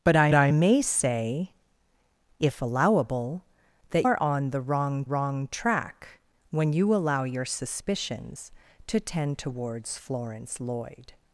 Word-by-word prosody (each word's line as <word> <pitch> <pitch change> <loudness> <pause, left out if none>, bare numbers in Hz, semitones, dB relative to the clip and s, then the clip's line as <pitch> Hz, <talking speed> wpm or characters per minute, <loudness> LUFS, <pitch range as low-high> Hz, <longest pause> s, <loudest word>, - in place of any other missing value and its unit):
But 170 -2 +6
I 150 -1 +7
I 140 -1 +7
may 185 - +6
say, 130 - 0 0.9
if 150 -3 0
allowable, 130 - +1 0.5
that - - +2
are 250 -6 +3
on 140 -2 0
the 135 +1 -3
wrong 140 0 -1
wrong 140 0 -3
track 235 -1 -3 0.3
when 155 -1 +1
you 200 +7 +3
allow 145 -8 +1
your 130 0 -4
suspicions 130 +10 -5 0.4
to 220 -2 0
tend 145 -8 -4
towards 120 -4 -7
Florence 120 -3 -8
Lloyd." 120 -1 -9
140 Hz, 125 wpm, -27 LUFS, 130-165 Hz, 0.9 s, I